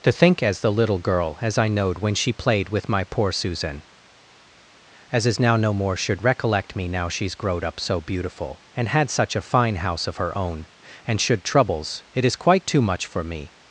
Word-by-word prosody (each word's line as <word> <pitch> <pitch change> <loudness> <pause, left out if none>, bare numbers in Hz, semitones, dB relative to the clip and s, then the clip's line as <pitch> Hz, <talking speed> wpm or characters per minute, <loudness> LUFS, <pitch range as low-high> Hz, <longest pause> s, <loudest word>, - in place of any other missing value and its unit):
To 125 - +6
think 170 +6 +5
as 100 -3 +1
the 110 - +3
little 110 -2 +2
girl 85 -3 -1
as 110 -2 0
I 115 - +4
knowed 100 -4 0
when 105 -1 -1
she 120 +5 +1
played 105 -7 0
with 105 -2 -3
my - - +1
poor - - -1
Susan 80 -4 -3 1.3
as - - +2
is 115 -2 +1
now 115 -2 +5
no 110 -1 +2
more 100 -2 -1
should 100 0 -2
recollect 115 -5 +1
me 95 -3 -4
now 90 0 -3
she's 95 +1 -3
growed 90 -5 -3
up 80 - -6
so 95 - -1
beautiful, 90 +2 -7 0.2
and 120 -2 -1
had 155 0 +2
such - - 0
a - - -1
fine 120 -4 +2
house 85 -2 -3
of - - -5
her - - -3
own, 85 -5 -5 0.4
and - - -1
should - - +2
troubles! 75 0 +1
It 130 - -1
is 125 - +3
quite 180 +1 +4
too 150 -5 +3
much 95 -6 0
for - - -5
me. 80 -3 -10
100 Hz, 215 wpm, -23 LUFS, 90-115 Hz, 1.3 s, To